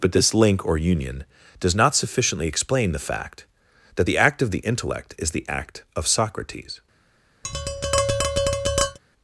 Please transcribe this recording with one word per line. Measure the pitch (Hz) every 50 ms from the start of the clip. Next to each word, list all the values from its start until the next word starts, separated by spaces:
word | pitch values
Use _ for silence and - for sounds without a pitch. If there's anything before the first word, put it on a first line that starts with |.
But | - 92
this | - - - - -
link | 110 113 107 98 92 -
or | - 82
union | 78 80 87 90 76 65 64 64 67 - _ _ _ - - - -
does | - 90 85
not | 104 120 147 -
sufficiently | - - - - - 120 - 110 78 80
explain | 82 80 - - - 135 131 113 92
the | 78 67
fact, | - - - 53 53 - - - - _ _ _ _ _ _ _ _ _ -
that | - 90
the | 92 76
act | 80 113 143 139 -
of | 139 110
the | 92 -
intellect | - 107 120 120 - 64 65 - - - -
is | - - 76
the | - 76 - -
act | 71 67 69 - _ - - _ _
of | 98 87
Socrates. | - - - 110 107 - - - - - - - - - - _ _ _ _ _ _ _ _ _ _ _ _ _ - - - - - - - - - 554 - - - - - - - - 554 - - - - - 554 554 - 554 - - - _ _ _ _